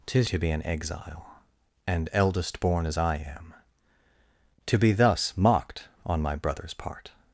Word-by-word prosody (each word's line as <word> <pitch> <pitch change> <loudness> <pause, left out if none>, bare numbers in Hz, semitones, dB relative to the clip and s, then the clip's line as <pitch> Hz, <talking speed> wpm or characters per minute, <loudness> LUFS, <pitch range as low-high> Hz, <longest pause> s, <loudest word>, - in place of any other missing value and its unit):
'Tis 125 -3 +2
to - - -1
be 85 - -1
an 75 0 -3
exile, 80 -2 -8 0.5
and, 85 -3 -2
eldest 95 -4 +1
born 90 -2 +1
as 80 0 -3
I 80 -2 +1
am, 80 +2 -13 1.1
to - - +3
be 110 -2 +5
thus 120 0 +4
mocked - - +2 0.2
on 85 -3 -1
my 75 -1 -2
brother's 75 - -5
part. - - -12
85 Hz, 155 wpm, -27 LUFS, 80-95 Hz, 1.1 s, be